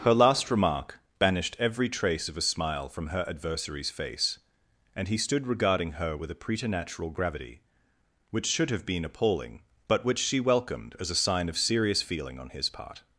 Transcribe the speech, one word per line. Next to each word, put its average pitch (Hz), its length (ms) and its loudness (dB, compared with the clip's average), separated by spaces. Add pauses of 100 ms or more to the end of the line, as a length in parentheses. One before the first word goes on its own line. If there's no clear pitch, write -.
Her 117 120 8
last 127 340 6
remark 87 500 0 (200)
banished 92 400 2
every 120 280 0
trace 87 400 0
of 78 80 -8
a 82 120 -2
smile 73 420 -2
from 78 200 -6
her 90 180 -2
adversary's 80 640 -6
face, - 480 -4 (560)
and 98 120 -4
he 110 100 0
stood 135 280 0
regarding 95 480 2
her 80 240 -4
with 76 140 -8
a - 100 -12
preternatural 95 720 -4
gravity, 76 500 -6 (720)
which 107 160 -2
should 156 240 0
have 104 120 -2
been 87 220 -2
appalling, 71 560 0 (260)
but 110 160 4
which 123 140 2
she - 220 0
welcomed 123 600 2
as 85 120 -4
a 87 100 2
sign 90 280 2
of 80 80 -4
serious 110 440 2
feeling 65 380 -6
on 64 100 -12
his 69 220 -4
part. - 320 -12 (160)